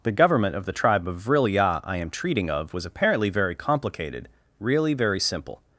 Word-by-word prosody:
The 115 - 0
government 115 - +4
of 100 -1 -6
the 95 - -5
tribe 100 -3 +2
of 90 -1 -6
Vril 130 +6 +3
ya 100 -1 +2
I 95 -1 -5
am 85 -1 -6
treating - - -2
of 75 +2 -4
was 90 -1 -6
apparently 100 +3 +1
very 95 -2 0
complicated, 110 - -4 0.3
really 150 +7 +1
very 105 -7 0
simple. - - -2
100 Hz, 195 wpm, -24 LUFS, 90-120 Hz, 0.3 s, government